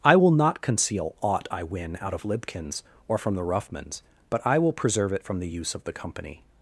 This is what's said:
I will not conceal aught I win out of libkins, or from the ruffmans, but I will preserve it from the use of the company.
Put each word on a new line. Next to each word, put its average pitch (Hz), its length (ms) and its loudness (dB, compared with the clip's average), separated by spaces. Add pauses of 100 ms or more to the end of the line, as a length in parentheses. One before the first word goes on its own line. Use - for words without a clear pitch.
I 147 120 8
will 185 160 8
not 151 300 4
conceal 101 600 -2
aught 98 300 0
I 87 120 -6
win 85 380 -6
out 95 120 -6
of 85 100 -8
libkins, 98 580 -6 (260)
or 110 100 0
from 104 180 -2
the 90 80 -4
ruffmans, 85 580 -6 (280)
but 113 160 0
I 131 120 4
will 165 160 4
preserve 104 400 0
it 98 100 -4
from 95 180 -6
the 90 100 -6
use 82 260 -6
of - 120 -10
the 85 60 -6
company. - 520 -12 (180)